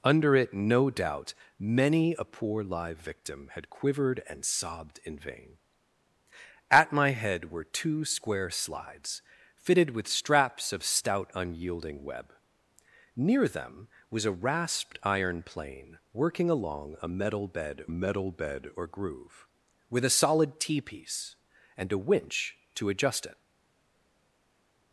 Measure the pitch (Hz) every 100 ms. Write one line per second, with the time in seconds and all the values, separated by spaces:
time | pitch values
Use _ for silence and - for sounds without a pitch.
0 | 127 156 147 135 120 98 104 120 139 113
1 | 85 73 - - - _ 104 120 139 160
2 | 160 160 104 - 110 107 98 85 85 80
3 | 80 - - 69 69 - 76 - 139 143
4 | 135 127 - 73 71 - 87 82 78 -
5 | - 76 73 60 60 - _ _ _ _
6 | _ _ _ - - - _ 139 160 147
7 | 139 120 107 90 82 82 78 - 160 151
8 | 151 - 110 98 92 - - 73 - -
9 | - - _ - _ _ - 180 156 113
10 | - - - 147 131 - - 101 - -
11 | - 98 92 95 90 82 87 85 80 71
12 | 71 62 - _ _ _ _ _ _ -
13 | _ - 156 269 190 - 62 71 113 -
14 | _ 113 107 90 117 160 165 - - -
15 | 101 98 92 87 - - 73 67 67 82
16 | _ 107 165 - 170 156 85 73 73 80
17 | 85 90 104 104 101 87 76 71 80 85
18 | 95 101 95 85 73 69 - 87 85 98
19 | 98 67 60 - - _ _ _ _ 120
20 | 127 - 147 156 151 - - 151 - 107
21 | - - - - _ _ _ - 92 101
22 | 113 196 - - - - _ - 104 98
23 | 135 - - - _ _ _ _ _ _
24 | _ _ _ _ _ _ _ _ _